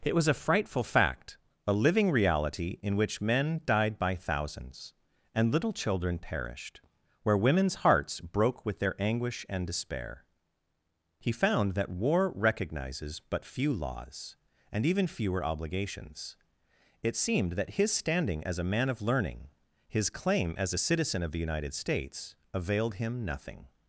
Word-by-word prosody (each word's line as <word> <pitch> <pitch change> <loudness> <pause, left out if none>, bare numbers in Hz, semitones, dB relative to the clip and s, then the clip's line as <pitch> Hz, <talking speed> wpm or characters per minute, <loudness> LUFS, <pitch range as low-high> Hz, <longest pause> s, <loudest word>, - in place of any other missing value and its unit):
It - - 0
was 165 -2 +4
a 150 - +7
frightful 165 - +1
fact, - - +2 0.3
a 100 - +4
living 170 - +5
reality 85 - +1
in 100 0 -1
which 105 0 0
men 135 +9 +2
died 110 -2 +3
by 90 0 +1
thousands, 75 -7 -6 0.4
and 115 +2 +3
little 215 +8 +1
children 90 - -1
perished, 60 -8 -8 0.4
where 105 -1 +4
women's 175 - +4
hearts - - +5
broke 105 +10 0
with 105 -3 -3
their 95 -2 0
anguish 115 +4 -1
and 95 -2 -4
despair. 85 +2 -5 0.9
He 120 - -1
found 105 -4 +2
that 100 -1 -1
War 155 - +2
recognizes 75 - -2
but - - -5
few 145 +4 -1
laws, 75 - -7 0.3
and 110 +8 0
even 190 +3 +3
fewer 95 - -2
obligations. 80 +5 -5 0.7
It 115 0 0
seemed 110 - +2
that 85 - -4
his 205 +2 +4
standing 160 - +1
as 90 -1 -4
a 90 +1 -2
man 120 +6 +2
of 120 -5 -3
learning, 90 - -1 0.4
his 110 -3 +1
claim 185 - 0
as 95 -2 -1
a 90 - 0
citizen 155 - +2
of 85 -3 -4
the 85 0 -3
United 75 -3 -4
States, 65 - -4 0.2
availed 105 +4 0
him 115 +2 -4
nothing. - - -9
105 Hz, 155 wpm, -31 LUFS, 85-125 Hz, 0.9 s, a